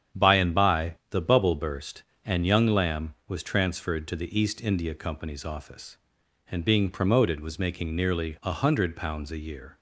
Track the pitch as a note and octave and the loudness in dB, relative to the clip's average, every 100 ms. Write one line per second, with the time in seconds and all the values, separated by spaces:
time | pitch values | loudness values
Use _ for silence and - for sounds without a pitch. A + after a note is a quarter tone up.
0 | _ F#2+ F#2+ G2 F2+ E2+ G2+ D#2+ E2+ - | _ 4 6 6 4 4 4 2 -2 -8
1 | _ F#2+ F2 B2+ F#2+ D2+ D#2 C#2 - - | _ -4 4 4 4 0 -4 -6 -10 -16
2 | _ _ A2 F2 F2 G#2 A#2 G#2 F2 D#2 | _ _ -4 0 4 4 4 2 0 -2
3 | D#2 - _ F2+ - G#2 F#2 E2+ - D#2+ | -6 -12 _ -10 -2 0 0 -2 -4 -4
4 | D#2 D#2+ F2 G#2+ G#2 - A2+ F#2 E2 D2 | -4 -8 -4 -2 -2 -2 -2 -2 -2 -6
5 | F2 D2+ D#2+ C#2+ - D2+ - C2 - - | -8 -6 -8 -8 -8 -10 -12 -18 -20 -20
6 | _ _ _ _ _ F2+ E2+ G#2+ G2 - | _ _ _ _ _ -4 2 2 2 0
7 | F#2+ B2 G2+ D2 D#2+ D#2+ F2+ F2 E2 E2 | 2 4 4 0 -6 -4 -4 -2 -4 -2
8 | F#2 E2+ E2 D#2 F#2+ D#2 C#3+ C#3 F2+ D#2+ | 0 0 -4 -6 -6 -2 0 2 0 -2
9 | D#2+ D#2 D2 D#2+ D#2 C#2 C2+ _ | -6 -6 -8 -8 -8 -10 -14 _